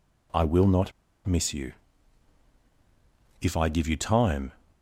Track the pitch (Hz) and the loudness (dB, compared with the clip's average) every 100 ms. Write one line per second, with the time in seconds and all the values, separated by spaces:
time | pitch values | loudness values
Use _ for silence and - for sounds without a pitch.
0 | _ _ _ 85 80 85 98 92 90 _ | _ _ _ -2 2 4 4 4 0 _
1 | _ _ 98 87 - 76 65 - _ _ | _ _ -2 -2 -2 -6 -10 -14 _ _
2 | _ _ _ _ _ _ _ _ _ _ | _ _ _ _ _ _ _ _ _ _
3 | _ _ _ _ 98 82 80 80 73 76 | _ _ _ _ -4 0 0 0 -2 -4
4 | - 113 113 71 67 - _ _ | 0 0 2 -2 -8 -14 _ _